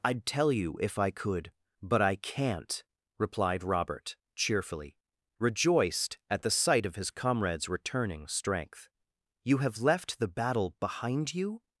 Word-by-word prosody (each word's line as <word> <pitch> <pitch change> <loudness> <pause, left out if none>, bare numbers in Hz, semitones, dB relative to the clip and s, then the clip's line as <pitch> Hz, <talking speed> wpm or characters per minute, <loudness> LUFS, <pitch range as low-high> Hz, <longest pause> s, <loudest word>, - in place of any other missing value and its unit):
"I'd 125 -2 +1
tell 145 +1 +3
you 100 - -1
if 105 - -1
I 100 -1 +2
could, 95 -5 -4 0.3
but 105 +3 +3
I 95 -1 +5
can't," 110 - -3 0.4
replied 90 0 0
Robert, 90 -3 -2 0.2
cheerfully, 75 -4 -1 0.4
rejoiced 120 - +3
at - - 0
the - - 0
sight - - +6
of - - -5
his - - -3
comrade's 100 -11 0
returning 90 - -3
strength. - - -3 0.5
"You 135 +2 +4
have 125 -5 -1
left 160 +5 +2
the 115 - +1
battle 115 -1 -1
behind 140 +5 -2
you?" 200 +5 -3
110 Hz, 140 wpm, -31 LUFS, 90-135 Hz, 0.5 s, sight